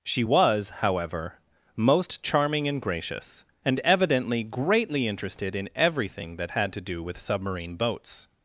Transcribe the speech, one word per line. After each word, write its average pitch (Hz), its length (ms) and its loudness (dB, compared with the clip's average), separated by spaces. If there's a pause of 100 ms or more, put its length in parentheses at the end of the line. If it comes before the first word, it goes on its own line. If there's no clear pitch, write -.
She - 200 0
was, 113 500 4 (100)
however, 85 540 0 (400)
most 139 480 2
charming 147 440 2
and 143 140 -2
gracious, - 640 -6 (200)
and 131 160 2
evidently 131 640 4
greatly 143 640 0
interested 98 480 -4
in 98 200 -4
everything 110 640 -2
that 87 140 -4
had 101 220 -2
to 104 80 -6
do 87 220 -6
with 87 180 -6
submarine 92 580 -4
boats. - 520 -4 (160)